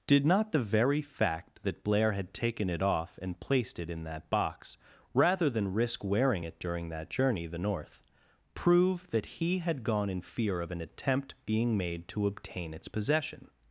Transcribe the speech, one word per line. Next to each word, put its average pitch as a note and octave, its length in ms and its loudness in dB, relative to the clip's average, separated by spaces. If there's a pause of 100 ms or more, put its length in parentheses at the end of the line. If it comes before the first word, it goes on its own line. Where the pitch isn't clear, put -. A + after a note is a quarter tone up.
Did C#3+ 180 6
not G3+ 260 4
the D#3 80 2
very A#2+ 420 2
fact - 600 -4
that F#2+ 200 -2
Blair G#2+ 280 4
had G2 220 -4
taken A#2 360 -2
it E2+ 120 0
off F2 400 0
and F#2 180 -6
placed B2+ 400 0
it E2 100 -4
in E2 140 -6
that D#2+ 260 -8
box G2 480 -2 (360)
rather E3 360 2
than G#2 240 0
risk A#2 300 0
wearing G2+ 420 2
it E2 160 -10
during E2+ 300 -2
that D#2+ 200 -6
journey A2+ 360 0
the E2 120 -6
North F2+ 440 -4 (560)
prove F3+ 520 2
that A2 160 -2
he F3+ 320 -2
had D#3 260 -4
gone G#2 260 0
in F#2 100 -2
fear G2 400 -2
of E2+ 120 -4
an E2+ 80 -4
attempt C3+ 520 -2 (140)
being A2 300 2
made F2 320 -2
to G#2 180 0
obtain F2 480 -4
its - 140 -10
possession? C#3 640 -4 (200)